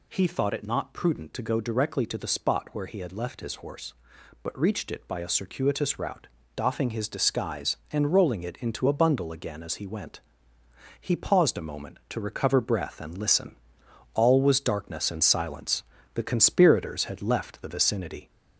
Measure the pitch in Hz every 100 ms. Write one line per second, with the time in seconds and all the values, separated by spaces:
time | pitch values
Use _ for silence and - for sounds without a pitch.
0 | _ - 185 - 104 104 104 123 - -
1 | 175 143 78 - 110 113 110 113 156 -
2 | 117 107 101 - - 104 - 110 95 101
3 | 90 95 120 - 73 - 80 - - _
4 | _ - - - - - 170 214 - 82
5 | - 87 87 - 95 - 135 139 143 -
6 | 80 - - _ _ - 113 - 127 113
7 | 104 98 - - 90 73 73 - _ 147
8 | 147 185 165 104 87 - 117 - 131 143
9 | 165 127 82 80 82 78 82 - 101 104
10 | 78 - _ _ _ _ _ _ - -
11 | - 175 - 190 160 - 80 73 73 -
12 | _ 117 101 - 135 131 110 110 78 -
13 | 78 90 107 - - - _ _ _ -
14 | - - 117 135 139 131 - 101 - 78
15 | - 80 - 85 82 76 - - - -
16 | _ - - 120 - - 175 107 78 85
17 | - 98 104 120 - - 78 87 - 101
18 | 82 76 - _ _